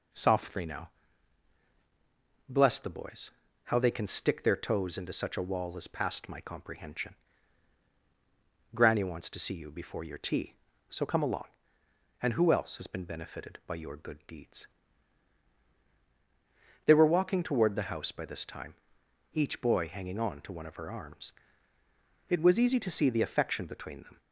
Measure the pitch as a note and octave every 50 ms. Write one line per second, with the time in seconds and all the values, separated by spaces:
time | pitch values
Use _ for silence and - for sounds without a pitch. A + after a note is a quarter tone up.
0 | _ _ _ - - C3+ A2 G#2+ - - - G2+ F2 D#2+ D2+ D2 D2+ - _ _
1 | _ _ _ _ _ _ _ _ _ _ _ _ _ _ _ _ _ _ _ _
2 | _ _ _ _ _ _ _ _ _ - B2+ C3+ C#3 B2 - - - - E2 -
3 | - - - - - - _ _ _ _ _ _ _ - - B2 A#2+ B2 - -
4 | G#2+ G2 - - - - - - - A#2 G2 - - - A2+ G2+ F#2+ F2+ F2 G2
5 | F#2 F2+ F2+ - - F#2+ - G2+ F#2 F#2 F#2+ F2+ F2+ F2 F2 F2+ - - - -
6 | G#2 F#2 - - - - D#2+ D#2 - - E2+ D#2+ - - E2 - D2+ D2+ D2+ -
7 | - - - _ _ _ _ _ _ _ _ _ _ _ _ _ _ _ _ _
8 | _ _ _ _ _ _ _ _ _ _ _ _ _ _ A2+ A2 A#2+ A2+ A2+ G#2+
9 | G2 F#2 E2+ E2 - - - F2+ - - G2 E2 D2+ D2+ D2+ E2+ D#2+ - - E2+
10 | E2 D#2 D2 D2 - - D#3 B2+ E2 - _ _ _ _ _ _ _ _ - -
11 | D3 - - D#3+ D#3 C3 F#2+ - - - _ _ _ _ _ _ _ _ _ _
12 | _ _ _ _ - B2 G#2+ C3 F3 E3+ C#3+ F2 - - - - F#2+ - - F#2
13 | F2+ E2 E2+ D#2 - - - E2 - - - - _ - E2+ E2 D#2+ D2 D2 D#2
14 | - - D2+ D2+ _ - E2 D2 D2 _ - - - _ _ _ _ _ _ _
15 | _ _ _ _ _ _ _ _ _ _ _ _ _ _ _ _ _ _ _ _
16 | _ _ _ _ _ _ _ _ _ _ _ _ _ - - _ _ - D#3 D3+
17 | D#3 D#3 E3 F3+ F#3+ - G3 F3+ E3+ - C#3+ A#2+ A2 G#2+ G2+ G#2+ G2 - F#2 D#2
18 | - - - - E2 D#2 D#2 - - - - - - D#2+ - _ _ _ _ _
19 | _ _ _ _ _ _ - D#3+ D3 - - - - B2 A2 F#2 E2+ D#2+ E2 G2+
20 | F#2 F2+ F#2 G#2+ A#2 G2+ D2 D2 - - F#2 E2+ D#2+ D#2+ - - E2 F2 A2 A2
21 | D#2+ D2 D2 _ - - _ - _ _ _ _ _ _ _ _ _ _ _ _
22 | _ _ _ _ _ _ F3 D#3+ D#3 F3+ F3+ A3 A#3+ A#3+ C4 A#3+ - F#3 - -
23 | D#3 C3 A2+ A2+ G#2 - - - C3+ - - - F#2 D#2 - - - D#2 C#2+ C#2
24 | C#2 - - _ _ _